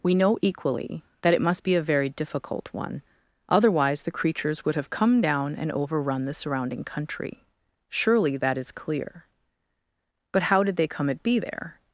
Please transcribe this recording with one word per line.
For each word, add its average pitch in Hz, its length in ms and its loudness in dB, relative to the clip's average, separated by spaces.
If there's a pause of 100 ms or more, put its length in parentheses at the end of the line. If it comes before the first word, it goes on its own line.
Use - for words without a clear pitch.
We 185 120 4
know 190 260 4
equally - 640 -2 (180)
that 170 120 6
it - 80 2
must 175 220 2
be 185 120 2
a 175 60 4
very 143 280 2
difficult - 640 -6
one, - 320 -8 (460)
otherwise 165 540 4
the 170 80 -4
creatures - 540 -2
would 156 100 0
have 143 160 -4
come 233 320 4
down 147 340 0
and 156 180 -4
overrun 139 520 -2
the 139 100 -6
surrounding 131 500 -4
country. - 600 -8 (440)
Surely 190 480 2
that 131 220 0
is 131 120 -8
clear?" - 540 -8 (1080)
"But 185 100 2
how 196 200 4
did 196 140 0
they 160 100 2
come 143 220 -2
at 131 140 -4
be 240 160 2
there?" - 420 -6 (140)